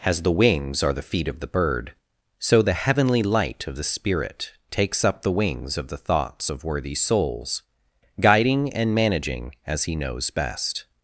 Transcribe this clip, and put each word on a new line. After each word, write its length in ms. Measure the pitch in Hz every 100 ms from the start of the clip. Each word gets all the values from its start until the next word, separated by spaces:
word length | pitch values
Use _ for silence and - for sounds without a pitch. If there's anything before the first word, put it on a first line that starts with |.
As 200 | 95 85
the 80 | 87
wings 500 | 85 117 78 69 69
are 120 | 76
the 80 | 67
feet 260 | - 90 73
of 120 | 67
the 80 | -
bird, 460 | 92 82 60 62 - _ _ _ _
so 220 | - 117
the 120 | 104
heavenly 480 | 90 131 135 131 123
light 460 | 101 110 73 - -
of 80 |
the 80 | 67
Spirit 720 | - - 101 87 53 - - _ _
takes 340 | - 101 -
up 160 | 104 -
the 100 | 101
wings 460 | 90 104 64 67 -
of 120 | 67
the 80 | 76
thoughts 520 | - 80 67 - -
of 160 | 71
worthy 300 | 80 76 67
souls, 720 | 73 - 110 76 58 58 - _ _ _ _ _ -
guiding 520 | 104 107 120 135 139
and 220 | - 113
managing 600 | 110 110 85 71 62 60 - -
as 180 | 76
He 120 | - 80
knows 340 | 67 60 -
best. 560 | - 67 - - - - _